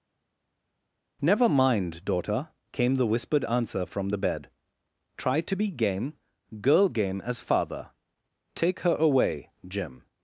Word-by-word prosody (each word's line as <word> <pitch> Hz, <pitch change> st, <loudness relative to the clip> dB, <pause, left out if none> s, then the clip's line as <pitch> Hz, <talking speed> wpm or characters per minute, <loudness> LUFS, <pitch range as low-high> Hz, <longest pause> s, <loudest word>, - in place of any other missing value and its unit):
"Never 205 Hz, -, +4 dB
mind, 105 Hz, -, +2 dB
daughter," 105 Hz, -, -2 dB, 0.2 s
came 125 Hz, 0 st, +2 dB
the 130 Hz, -2 st, +2 dB
whispered 120 Hz, +6 st, 0 dB
answer 115 Hz, -6 st, -1 dB
from 100 Hz, +3 st, -4 dB
the 105 Hz, -, -1 dB
bed. -, -, -2 dB, 0.7 s
"Try 130 Hz, +4 st, 0 dB
to 170 Hz, +4 st, -2 dB
be 210 Hz, +2 st, 0 dB
game, 120 Hz, -, -2 dB, 0.4 s
girl 155 Hz, -, +5 dB
game 95 Hz, -, -2 dB
as 120 Hz, +1 st, -3 dB
father. -, -, -2 dB, 0.6 s
Take 175 Hz, +2 st, 0 dB
her 175 Hz, -2 st, +3 dB
away, 145 Hz, -4 st, +2 dB
Jim." 90 Hz, -8 st, -6 dB
125 Hz, 130 wpm, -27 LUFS, 100-155 Hz, 0.7 s, girl